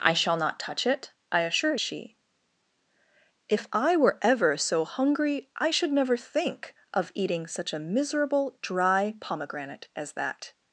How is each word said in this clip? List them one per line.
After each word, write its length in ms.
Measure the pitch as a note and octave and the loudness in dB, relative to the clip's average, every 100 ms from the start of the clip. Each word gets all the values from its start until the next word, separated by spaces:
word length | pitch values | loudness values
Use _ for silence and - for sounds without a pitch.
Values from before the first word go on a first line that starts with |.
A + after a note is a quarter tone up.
"I 120 | - | 4
shall 240 | E3 F3+ E3 | 2 2 2
not 220 | D#3 - | 0 -4
touch 280 | - D3 A#3+ | -8 -2 0
it, 240 | C#4 - _ _ | -2 -4 _ _
I 100 | E3+ | 0
assure 340 | E3 - D#4 C#4+ | 2 0 0 -2
she. 360 | - D3+ - _ _ _ _ _ _ _ _ _ _ _ _ _ - | -4 -8 -12 _ _ _ _ _ _ _ _ _ _ _ _ _ -2
"If 200 | G#3+ - | -2 0
I 240 | G#3 C#4+ F4 | 0 2 6
were 220 | A#3+ - | 4 4
ever 380 | G#3 B3+ E3 D3 | 2 4 4 2
so 260 | - E3 | 0 0
hungry, 640 | D#3+ - C#4 D4 D4 C#4+ - - | 0 0 2 2 0 -2 -6 -2
I 140 | D#4 | -2
should 220 | - E4+ | 0 2
never 240 | C#4 B3+ A#3+ | 2 2 0
think 580 | - D4 E4 - - _ _ | 0 -4 -2 -6 -14 _ _
of 200 | G3+ E3+ | -2 -2
eating 320 | - F#3 E3+ E3 | -4 -2 -2 -4
such 260 | - F3 | -8 -6
a 60 | D#3 | -6
miserable, 800 | D#3 A3 C#4+ D4+ C#4+ C#4+ C#4 _ | -2 -2 0 -2 0 0 0 _
dry 540 | - F#3 F#3 F#3+ G#3 A3 | -6 0 4 4 0 -4
pomegranate 680 | - D#3+ D3+ D3 C#3 D3 - - | -8 -6 -6 -8 -10 -14 -12 -10
as 180 | D3 | -10
that." 420 | - C#3 - - _ _ | -6 -6 -6 -16 _ _